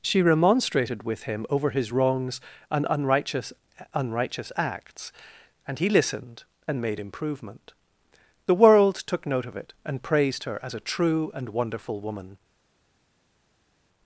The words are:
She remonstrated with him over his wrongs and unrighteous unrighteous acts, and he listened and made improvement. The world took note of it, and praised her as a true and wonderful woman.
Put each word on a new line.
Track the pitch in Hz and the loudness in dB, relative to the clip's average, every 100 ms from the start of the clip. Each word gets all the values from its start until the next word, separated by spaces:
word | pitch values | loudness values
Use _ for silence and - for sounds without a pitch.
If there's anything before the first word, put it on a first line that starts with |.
She | - 196 | 2 4
remonstrated | 170 156 175 247 - 143 117 113 | 4 6 6 4 2 0 0 -4
with | 113 110 | -4 -6
him | - 107 - | -4 -6 -2
over | 143 143 | 0 0
his | 135 110 | -2 -2
wrongs | 123 131 131 127 - - - _ | 2 2 0 -4 -8 -16 -20 _
and | 147 143 | -2 0
unrighteous | 147 139 139 - 135 - - _ - - | 0 2 0 0 -6 -8 -18 _ -20 -6
unrighteous | 151 123 113 127 - 113 - | -4 -2 -2 -4 -6 -8 -4
acts, | 151 92 - - - - - - _ _ - | -4 -6 -14 -18 -18 -18 -20 -20 _ _ -10
and | 131 | -2
he | 196 | 2
listened | 208 - 110 120 117 - _ - | 4 2 -6 -10 -20 -20 _ -6
and | 139 | -2
made | 117 104 | -2 -4
improvement. | 101 - 151 139 104 107 - _ _ _ _ _ _ _ - | -8 -8 -6 -6 -10 -16 -20 _ _ _ _ _ _ _ 0
The | |
world | 180 220 214 196 - | 8 10 10 6 0
took | - 175 143 | -6 -6 -2
note | 131 123 | -2 -2
of | 104 | -10
it, | - _ | -14 _
and | - 135 | -8 -8
praised | - 151 139 127 | 0 2 2 -2
her | - 107 | -8 -8
as | 127 | -8
a | 117 - | -10 -8
true | - 170 160 156 | 0 2 2 -2
and | 151 120 | -6 -4
wonderful | 107 117 107 - 104 | -2 -2 -4 -6 -6
woman. | 104 104 92 98 _ _ _ _ _ _ _ _ _ _ _ _ _ _ _ _ | -6 -8 -12 -20 _ _ _ _ _ _ _ _ _ _ _ _ _ _ _ _